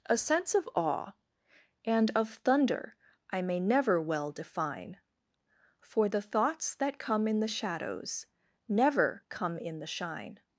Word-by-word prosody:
A 230 Hz, -, +4 dB
sense 335 Hz, -, +2 dB
of 405 Hz, -, +3 dB
awe -, -, 0 dB, 0.7 s
and 225 Hz, -1 st, +4 dB
of 225 Hz, 0 st, +3 dB
thunder 255 Hz, +3 st, +2 dB, 0.3 s
I 190 Hz, -1 st, -2 dB
may 180 Hz, -1 st, -1 dB
never 215 Hz, -2 st, +4 dB
well 155 Hz, -2 st, -2 dB
define, -, -, -6 dB, 0.8 s
For 215 Hz, -2 st, +1 dB
the 205 Hz, 0 st, 0 dB
thoughts 220 Hz, +9 st, 0 dB
that 280 Hz, 0 st, -2 dB
come 220 Hz, -3 st, 0 dB
in 215 Hz, 0 st, +2 dB
the 220 Hz, -, +1 dB
shadows 220 Hz, 0 st, -4 dB, 0.4 s
Never 285 Hz, -, +3 dB
come 170 Hz, -2 st, -4 dB
in 165 Hz, -1 st, -7 dB
the -, -, -10 dB
shine. -, -, -6 dB
220 Hz, 140 wpm, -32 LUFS, 185-265 Hz, 0.8 s, A